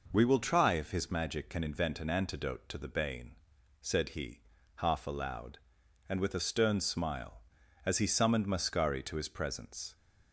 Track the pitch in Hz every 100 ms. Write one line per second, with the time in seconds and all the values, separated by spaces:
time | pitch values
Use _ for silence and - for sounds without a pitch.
0 | - 98 120 131 - 175 139 85 76 90
1 | - 85 80 78 - 85 78 73 82 73
2 | 78 90 98 73 69 62 - 73 69 80
3 | 76 62 60 - _ _ _ _ - 90
4 | 76 80 62 - - - - - 85 78
5 | - 71 67 60 62 - _ _ _ _
6 | - 95 95 90 - - 110 104 - -
7 | 80 67 52 - - _ - - - 92
8 | 101 - 113 113 98 95 - 87 76 67
9 | - 78 73 - 76 - - - - -
10 | _ _ -